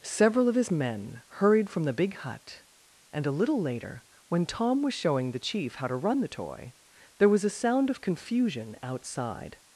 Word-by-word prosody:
Several 235 +3 +4
of 240 - 0
his 245 -5 +2
men 120 - -3
hurried 210 +1 +4
from 180 -4 -3
the 140 -3 0
big 185 +8 0
hut, - - -12 0.5
and 150 -1 -3
a - - +1
little 255 - +1
later, 125 -4 -6 0.3
when 175 0 +1
Tom 245 +8 0
was 280 -3 0
showing 135 - 0
the 130 - -6
chief 170 - -4
how 130 - -4
to 125 - -4
run 225 - +1
the - - -2
toy, - - -11 0.5
there 205 0 +8
was 210 0 +4
a 210 - +3
sound 245 +6 +1
of 265 - -3
confusion 190 - -2
outside. 125 -3 -8
185 Hz, 190 wpm, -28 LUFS, -, 0.5 s, there